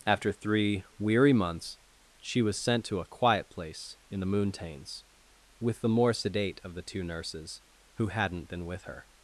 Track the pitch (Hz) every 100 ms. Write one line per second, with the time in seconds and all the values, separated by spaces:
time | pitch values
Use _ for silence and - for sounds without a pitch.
0 | - 101 107 - 104 107 104 101 - -
1 | 104 113 143 123 87 82 - - _ _
2 | _ _ - 127 107 101 - 120 - 98
3 | 85 - 120 101 - - 82 - - -
4 | _ 101 95 101 101 98 85 71 - -
5 | - _ _ _ _ _ 117 110 113 113
6 | 120 110 101 98 98 - 95 87 - -
7 | 87 82 80 80 80 - _ _ _ -
8 | 110 107 98 87 78 90 85 90 - 67
9 | - _